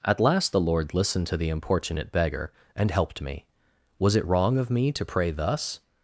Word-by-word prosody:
At 105 +1 +2
last 175 - +4
the 100 - +3
Lord 85 -2 0
listened 90 -2 +1
to - - -2
the 80 -1 -2
importunate 80 0 -2
beggar, 80 -4 -1 0.2
and 105 +2 +1
helped 95 - -1
me. 70 -1 -9 0.5
Was 100 +2 +4
it 110 - +2
wrong 90 +8 +3
of 130 -1 -1
me 130 +4 +1
to - - -3
pray 85 -2 -1
thus 75 -1 -3
90 Hz, 200 wpm, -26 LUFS, 80-110 Hz, 0.5 s, last